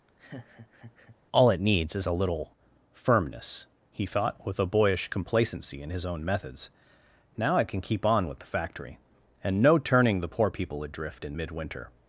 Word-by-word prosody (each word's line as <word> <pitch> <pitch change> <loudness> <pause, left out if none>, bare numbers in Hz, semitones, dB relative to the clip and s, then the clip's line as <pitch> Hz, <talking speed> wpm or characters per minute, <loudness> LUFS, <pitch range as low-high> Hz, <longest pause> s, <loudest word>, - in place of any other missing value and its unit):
"All 125 -1 +8
it 115 - +2
needs 95 -6 +2
is 95 -1 0
a 85 -1 0
little 85 -5 -3 0.4
firmness," - - +1 0.3
he - - -4
thought, - - -2
with 100 0 -6
a 100 - +3
boyish 95 -1 +3
complacency 100 - -1
in 75 - -11
his 90 0 -3
own 85 -3 -6
methods. 95 -9 -4 0.7
"Now - - +1
I - - +5
can 95 - -6
keep 110 +1 -4
on 105 -4 +4
with - - -10
the - - -17
factory, - - -6 0.4
and 100 +1 0
no 150 +6 +8
turning 125 - +4
the 85 - -5
poor 110 +4 +1
people 85 -8 -7
adrift 75 +1 -9
in 75 0 -9
midwinter." 80 -1 -8
95 Hz, 170 wpm, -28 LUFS, 80-105 Hz, 0.7 s, All